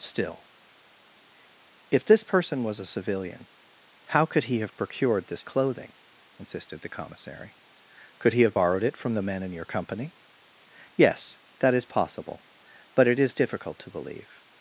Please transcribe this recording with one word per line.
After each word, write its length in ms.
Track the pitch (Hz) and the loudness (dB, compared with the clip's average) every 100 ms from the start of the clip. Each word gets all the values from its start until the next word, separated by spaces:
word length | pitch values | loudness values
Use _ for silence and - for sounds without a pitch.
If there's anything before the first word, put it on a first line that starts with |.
"Still, 440 | - - 85 85 - - - - - - - - - - - - - - - | -6 -4 -4 -8 -20 -20 -20 -20 -20 -20 -20 -20 -20 -20 -20 -20 -20 -20 0
if 140 | 139 | 0
this 180 | - 220 | 6 4
person 400 | - 185 170 135 | 6 0 0 -4
was 160 | 113 107 | -4 -4
a 160 | 95 | -4
civilian, 540 | - 92 95 92 - - _ - - - - | -4 -2 -4 -4 -10 -20 _ -20 -20 -20 -20
how 200 | - 147 | -2 0
could 200 | 160 156 | 2 0
he 140 | 120 120 | 0 -2
have 180 | 107 - | -2 -6
procured 500 | 104 - 131 101 87 | -8 0 2 2 -2
this 160 | 85 | -8
clothing?" 500 | - 135 135 123 - - - - - - | -2 0 0 -2 -12 -20 -20 -20 -20 -18
insisted 440 | - 85 - 80 | -12 -10 -10 -12
the 120 | - | -12
commissary. 600 | - 73 - - - - - - - - - - - | -12 -12 -12 -12 -14 -18 -20 -20 -20 -20 -20 -20 0
"Could 140 | 120 | 0
he 120 | 117 | 4
have 120 | 113 | 4
borrowed 300 | 98 87 92 | 4 2 2
it 120 | 117 | -2
from 200 | - 123 | -2 -2
the 100 | 110 | -2
men 160 | 98 95 | -2 -4
in 120 | 92 | -6
your 120 | 85 | -8
company?" 540 | 85 104 82 98 151 - - - - - - - - - | -6 -6 -4 -8 -8 -12 -20 -20 -20 -20 -20 -20 -10 4
"Yes, 420 | 131 - - - - - | 4 6 -2 -4 -12 0
that 120 | 131 | 2
is 140 | 123 - | 2 0
possible; 580 | 113 90 - - - - - - - - | -2 0 -4 -10 -14 -18 -20 -20 -20 -2
but 120 | - 123 | 4 6
it 120 | 123 | 6
is 140 | 135 | 2
difficult 460 | - 127 98 - 76 | 2 0 0 -10 -12
to 120 | - | -12
believe." 540 | 80 67 71 - - - - | -12 -10 -14 -16 -20 -20 -20